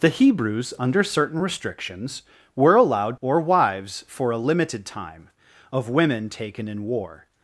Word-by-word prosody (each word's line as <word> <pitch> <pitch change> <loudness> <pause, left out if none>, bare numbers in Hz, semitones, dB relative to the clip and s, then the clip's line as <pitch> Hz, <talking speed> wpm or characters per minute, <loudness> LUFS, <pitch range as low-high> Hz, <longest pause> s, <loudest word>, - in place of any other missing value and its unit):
The 165 - +6
Hebrews, 125 - +2
under 130 +11 +2
certain 160 -5 -1
restrictions, 130 - -6 0.3
were 140 +6 +7
allowed 125 - +3
or 135 +6 +1
wives 100 - +1
for 125 -3 -3
a 115 - -2
limited 145 - -1
time, 80 -6 -13 0.4
of 130 -3 -3
women 125 -6 +1
taken 110 0 -9
in 105 0 -9
war. 105 -8 -7
125 Hz, 145 wpm, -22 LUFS, 105-160 Hz, 0.4 s, were